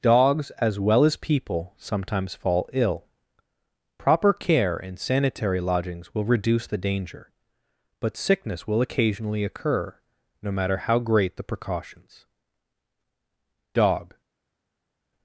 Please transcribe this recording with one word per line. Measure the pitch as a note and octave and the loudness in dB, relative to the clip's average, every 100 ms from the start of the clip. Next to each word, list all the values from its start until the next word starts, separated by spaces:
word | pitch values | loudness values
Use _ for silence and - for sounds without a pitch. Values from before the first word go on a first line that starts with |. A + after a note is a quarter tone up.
Dogs | A#2 A#2+ C3+ D3+ C#3+ | 4 6 4 2 -4
as | - A2+ G2+ | -2 -2 0
well | G2+ A2+ | 2 4
as | D3+ | 4
people | - - C#3+ - E2+ F2 _ | 0 -2 -2 0 -6 -6 _
sometimes | - G2+ F#2+ G2+ F#2 | -6 -6 -4 -4 -4
fall | - F#2+ F2+ - | -4 0 0 0
ill. | C3 A2 E2+ _ _ _ _ _ _ _ _ _ _ | -2 0 -2 _ _ _ _ _ _ _ _ _ _
Proper | - D#3+ G#3 | 0 4 2
care | - - D3+ F#2+ | 2 0 2 2
and | F2 F#2+ F#2 | -2 -8 -10
sanitary | - C3 C#3 - G#2+ F#2 | -2 0 0 0 -2 0
lodgings | F2+ F2+ F2+ F2 - | 0 0 -2 -10 -8
will | A2 | -4
reduce | G#2 A#2 A2+ A#2 | 2 2 4 0
the | - G#2 | 0 -4
danger, | G2 G2 F#2 - - _ _ _ _ _ _ _ | -2 -2 -4 -12 -20 _ _ _ _ _ _ _
but | A2+ - | -4 -2
sickness | - G3 A2+ F2 | 0 0 0 -8
will | - G#2+ | -2 -2
occasionally | B2+ - A2+ G2+ G#2+ G#2+ | 0 0 0 0 -4 -4
occur, | G2+ - D#3 A2+ F#2 _ _ _ _ _ | -4 -4 -4 -2 -4 _ _ _ _ _
no | G#2 | -6
matter | F#2+ F#2 F#2+ | -2 -2 -2
how | - A#2+ | 0 0
great | A#2 A2 F#2 - | 2 2 2 -4
the | |
precautions. | - A2+ - F2 - F2 _ - _ _ _ _ _ _ _ _ _ _ _ _ _ _ _ | -10 -8 -6 -6 -8 -20 _ -20 _ _ _ _ _ _ _ _ _ _ _ _ _ _ _
Dog | A#2 G#2 F2 F2 _ _ _ _ _ _ _ _ _ _ _ | 2 2 2 -6 _ _ _ _ _ _ _ _ _ _ _